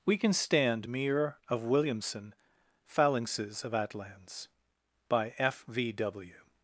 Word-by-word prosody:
We 195 +3 +4
can 205 0 +3
stand 120 - +3
mere 140 +4 0
of 120 -1 -2
Williamson. 115 -6 0 0.5
"Phalanxes 115 -7 +1
of 115 - -7
Atlans," 100 -4 -6 0.6
by 115 -1 +1
F. 130 0 +1
V. 120 -1 -2
W. 100 -4 -7
115 Hz, 120 wpm, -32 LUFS, 105-140 Hz, 0.6 s, We